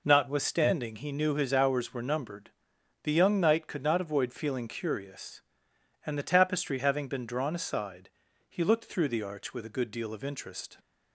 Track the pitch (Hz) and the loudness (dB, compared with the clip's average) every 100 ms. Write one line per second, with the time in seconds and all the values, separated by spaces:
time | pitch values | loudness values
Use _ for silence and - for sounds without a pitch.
0 | 147 143 131 143 - - 120 175 120 110 | 6 4 6 -2 0 2 2 2 -2 -6
1 | 147 143 156 147 131 131 135 127 120 120 | -6 -2 0 0 2 2 4 2 -2 -6
2 | 123 151 120 104 - _ _ _ _ _ | -2 -2 -4 -12 -16 _ _ _ _ _
3 | - 151 190 208 170 160 - 139 143 175 | 0 4 4 6 4 4 0 -4 0 0
4 | 165 147 127 - 147 131 117 - 170 120 | 2 0 0 -2 -4 -2 -6 -6 -4 -4
5 | 98 95 - - _ _ _ _ _ _ | -6 -14 -16 -18 _ _ _ _ _ _
6 | - 147 139 185 185 180 - 131 139 139 | -6 -6 2 4 4 2 -4 0 0 0
7 | 139 131 117 120 139 170 - 127 101 92 | -4 -4 -4 -2 -2 -4 -4 -4 -4 -10
8 | 92 _ _ _ _ - 170 226 - - | -20 _ _ _ _ -2 2 2 0 -2
9 | 147 117 101 101 - 123 110 131 117 113 | 0 0 -4 -8 -8 -8 -6 -4 -2 -2
10 | 110 107 139 143 - 92 - - _ _ | -6 -4 -6 -8 -10 -12 -14 -18 _ _
11 | _ | _